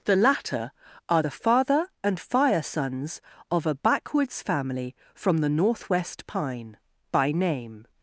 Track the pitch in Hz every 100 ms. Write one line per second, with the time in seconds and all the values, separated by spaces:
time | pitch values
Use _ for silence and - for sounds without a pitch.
0 | - 190 233 277 - 123 117 _ - -
1 | - 165 147 - 226 240 269 285 359 _
2 | 208 190 - 254 277 180 - 165 135 131
3 | 151 - - - - 175 156 147 220 269
4 | - 294 277 - - 160 131 127 127 _
5 | _ - 196 165 147 151 202 233 - 180
6 | 170 - - 202 139 123 113 104 _ _
7 | _ 156 139 160 180 139 117 110 113 _